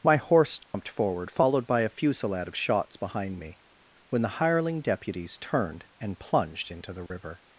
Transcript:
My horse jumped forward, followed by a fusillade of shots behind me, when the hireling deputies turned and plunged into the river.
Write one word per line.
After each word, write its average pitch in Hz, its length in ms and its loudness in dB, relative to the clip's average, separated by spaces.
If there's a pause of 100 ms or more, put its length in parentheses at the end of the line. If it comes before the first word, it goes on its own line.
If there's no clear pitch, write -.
My 156 140 6
horse 160 400 4
jumped - 320 -8
forward, 92 400 -2
followed 131 380 4
by 120 140 2
a 110 80 0
fusillade 101 580 0
of 90 80 -12
shots - 420 0
behind 98 400 -6
me, 82 220 -14 (500)
when 120 140 2
the 104 160 -4
hireling 165 420 2
deputies 92 560 -2
turned 87 480 -2 (140)
and 101 200 -6
plunged 82 520 -2
into 87 240 -12
the 90 100 -10
river. 85 380 -12 (160)